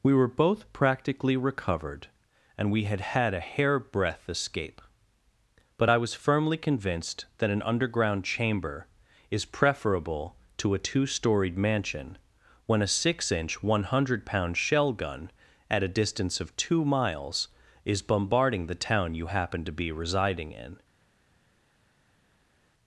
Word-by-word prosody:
We 135 +1 +6
were 130 -1 +6
both 165 - +1
practically 130 0 +2
recovered, 85 - -3 0.5
and 105 -1 0
we 110 0 +1
had 105 -1 -2
had 115 -1 +1
a 85 - -6
hairbreadth 135 - 0
escape; - - -5 1.0
but 115 0 +5
I 120 - +8
was 120 -1 -1
firmly 155 +2 +2
convinced 95 - -2
that 110 -2 +2
an 105 +1 0
underground 115 -4 +1
chamber 95 -9 -2 0.4
is 105 -1 -2
preferable 95 - 0 0.2
to 105 - +1
a 95 - +1
two 135 +7 +1
storied 100 -9 +1
mansion 105 0 -1 0.5
when 110 -2 +3
a 100 - +2
six 165 - +2
inch 80 0 -2
one 105 0 +2
hundred 130 +1 0
pound 85 -4 -2
shell 145 - +4
gun, 110 - -8 0.4
at 105 -2 +2
a 95 -2 -3
distance 105 -4 0
of - - -9
two 165 -2 +2
miles, 125 - 0 0.4
is 100 -1 0
bombarding 105 -1 +2
the 90 -1 -5
town 95 -7 +1
you 85 0 -6
happen 90 -2 -3
to - - -7
be 85 +1 -3
residing 85 +1 -1
in. - - -15
105 Hz, 140 wpm, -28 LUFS, 90-130 Hz, 1.0 s, I